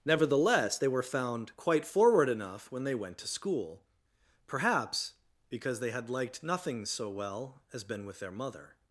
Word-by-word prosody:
Nevertheless, 155 -2 +5
they 135 - +1
were 130 -1 +1
found 125 -4 -3
quite 160 -3 +2
forward 210 - +7
enough 105 -4 -5
when 130 +1 -6
they 135 -1 0
went 100 -6 -7
to - - -10
school; - - -3 0.6
perhaps, - - +1 0.3
because 125 0 -4
they 120 -2 -2
had 125 0 -6
liked 130 +3 -4
nothing 160 - -3
so 105 - -3
well 100 +8 -8
as 125 -4 -8
been 100 +1 -8
with 100 - -12
their - - -8
mother. - - -9
125 Hz, 170 wpm, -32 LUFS, 110-140 Hz, 0.6 s, forward